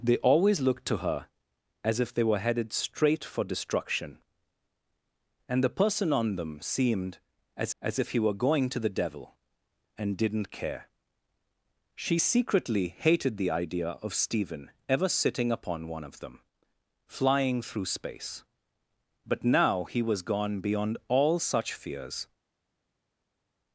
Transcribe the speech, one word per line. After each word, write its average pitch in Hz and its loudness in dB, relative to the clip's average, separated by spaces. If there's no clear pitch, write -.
They 117 4
always 170 6
looked 131 0
to 110 0
her 80 -2
as 110 2
if 123 -2
they 120 2
were 107 4
headed 117 -2
straight - 0
for - -4
destruction, - -4
and 127 2
the 131 2
person 190 2
on 113 2
them 80 -6
seemed 101 -2
as - -4
as 110 -2
if 123 -2
he 123 0
were 107 2
going 131 0
to 131 -4
the 107 -2
devil 80 -4
and 101 -2
didn't 107 0
care. - -8
She - -2
secretly 120 2
hated 147 2
the 92 0
idea 85 -2
of 101 -4
Stephen 82 -4
ever 147 2
sitting 120 0
upon 82 -4
one 80 -8
of 69 -14
them, 65 -12
flying 131 2
through 98 -4
space. - -8
But - 0
now 120 4
he 120 0
was 107 0
gone 104 0
beyond 104 0
all 147 2
such - -2
fears. 69 -10